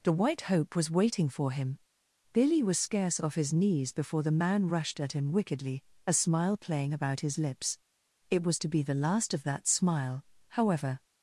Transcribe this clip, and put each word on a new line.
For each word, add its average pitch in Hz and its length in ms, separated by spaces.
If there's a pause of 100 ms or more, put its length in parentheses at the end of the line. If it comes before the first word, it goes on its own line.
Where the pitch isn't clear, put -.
The 185 80
"white 220 300
hope" 175 340
was 160 140
waiting 180 400
for 135 220
him. 135 260 (560)
Billy 285 300
was 185 160
scarce 190 400
off 156 160
his 151 180
knees 160 400
before 156 300
the 156 80
man 180 360
rushed 165 320
at 139 120
him 143 240
wickedly, 135 500 (240)
a 185 60
smile 170 420
playing 147 380
about 139 260
his 147 180
lips. 151 400 (540)
It 180 120
was 170 160
to 165 100
be 156 120
the 143 120
last 156 400
of 147 100
that 139 240
smile, 139 560 (260)
however. 151 520 (220)